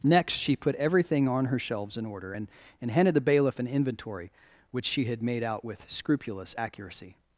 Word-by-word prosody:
Next 170 +5 +6
she 140 - +2
put 145 +2 -1
everything 155 -2 +3
on 130 +1 +1
her 130 -1 0
shelves 100 -1 -5
in 115 - -4
order 95 -3 -9
and 105 0 -8 0.3
and 120 -1 -4
handed 180 0 +5
the 145 - +6
bailiff 140 -2 +4
an 125 - -2
inventory 115 -9 -3 0.4
which 125 -1 -5
she 140 -3 +1
had 115 -1 -4
made 120 0 -1
out 110 -1 -4
with 110 -4 -11
scrupulous 110 - -3
accuracy. 100 -5 -9
120 Hz, 195 wpm, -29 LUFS, 105-140 Hz, 0.4 s, Next